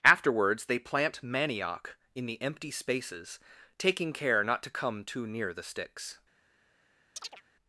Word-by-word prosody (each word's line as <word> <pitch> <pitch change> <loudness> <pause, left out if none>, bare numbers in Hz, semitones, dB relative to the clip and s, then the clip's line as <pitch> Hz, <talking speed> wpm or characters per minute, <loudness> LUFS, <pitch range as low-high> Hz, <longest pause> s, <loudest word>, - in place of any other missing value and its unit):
Afterwards 100 +3 +8
they 125 -1 +2
plant 145 +4 0
Manioc 130 -3 -2 0.2
in 125 -1 -5
the 115 -1 -6
empty 150 +3 -4
Spaces, 125 -1 -4 0.4
taking 180 -4 +2
care 130 -7 +4
not 120 +3 +1
to - - -7
come 110 -6 -3
too 125 +1 -6
near 110 +1 -4
the - - -10
Sticks. - - -8
125 Hz, 135 wpm, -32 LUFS, 115-145 Hz, 0.4 s, Afterwards